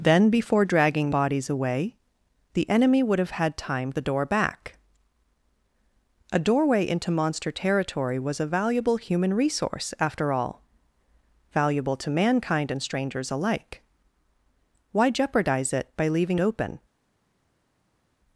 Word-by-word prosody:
Then, 170 +7 +7
before 225 -2 +3
dragging 150 -4 +3
bodies 140 0 0
away, 135 - -2 0.6
the 170 0 -1
enemy 260 +5 +5
would 205 -6 +2
have 185 -1 -1
had 160 -3 -2
time 130 -1 -4
the 155 - -2
door 140 0 -1
back. 210 +1 -1 1.5
A - - +2
doorway 220 - +3
into 170 +1 -2
Monster 160 -1 -1
territory 175 -9 -1
was 145 +2 -4
a 155 - -1
valuable 230 +8 +1
human 190 -4 -1
resource, 275 +9 -1
after 155 -2 -1
all, 125 -2 -3 0.9
valuable 145 - 0
to 145 - -6
Mankind 170 - +1
and 130 +2 -4
Strangers 135 0 -5
alike 165 +12 -3 1.1
why 225 +6 +4
jeopardize 205 - +1
it 135 -2 -2
by 155 - +1
leaving 175 +3 +1
open? 215 +5 -2
165 Hz, 125 wpm, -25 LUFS, 140-210 Hz, 1.5 s, Then